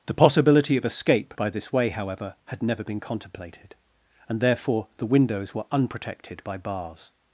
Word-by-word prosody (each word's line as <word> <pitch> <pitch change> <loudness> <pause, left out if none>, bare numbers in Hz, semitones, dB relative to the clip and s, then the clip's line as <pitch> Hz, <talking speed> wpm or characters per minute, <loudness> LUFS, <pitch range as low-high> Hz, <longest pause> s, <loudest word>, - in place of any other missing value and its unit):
The - - -3
possibility 150 -1 +6
of 125 - -4
escape - - +1
by - - -2
this - - -9
way, 125 -3 +3
however, 100 -2 -8
had 130 - -11
never 115 -2 -2
been 105 -1 -7
contemplated, 95 -6 -11 0.5
and 110 -1 -3
therefore 125 -3 +1
the 115 - -5
windows 110 -7 +2
were 110 - -6
unprotected 135 -4 -4
by 100 - -7
bars. 90 -4 -9
110 Hz, 165 wpm, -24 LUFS, 100-130 Hz, 0.5 s, possibility